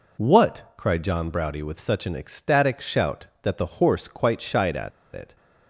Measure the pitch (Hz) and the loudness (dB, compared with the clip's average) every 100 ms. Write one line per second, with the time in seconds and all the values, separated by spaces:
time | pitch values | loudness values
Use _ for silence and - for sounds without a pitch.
0 | _ - 107 202 - - - - 107 85 | _ -4 4 6 6 0 -20 -6 -2 0
1 | 90 85 82 85 78 73 76 80 - 104 | 0 -2 -2 -2 -4 -4 -8 -8 -4 -2
2 | 98 78 - - - 143 139 - - 135 | -2 -8 -10 -10 0 2 2 -2 -2 0
3 | 82 - - _ 104 - 87 - 175 90 | 0 -4 -14 _ -6 -4 -6 2 2 2
4 | - - 120 113 - 120 92 69 50 _ | -4 -2 -2 -2 -2 0 0 -2 -8 _
5 | _ 50 - _ _ _ | _ -16 -16 _ _ _